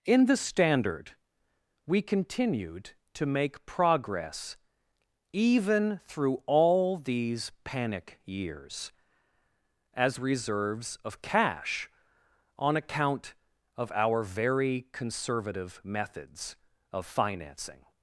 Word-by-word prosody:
In 250 +5 +8
the 275 +2 +6
Standard 155 - +2 0.7
we 190 +7 +3
continued 185 - -2 0.2
to 155 - -3
make 140 0 -1
progress 165 - +1 0.8
even 215 -2 +4
through 140 -6 -2
all 180 +5 +6
these 120 - -3
panic 115 -8 -5
years, 90 -7 -8 1.0
as 125 0 +2
reserves 115 -4 -2
of - - -9
cash - - +1 0.7
on 145 +3 +2
account 145 -4 -1 0.4
of 120 -2 -5
our 115 +2 +3
very 125 +5 0
conservative 105 -6 -4
methods 105 +1 -7 0.3
of - - -5
financing. 85 -9 -4
130 Hz, 90 wpm, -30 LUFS, 105-165 Hz, 1.0 s, In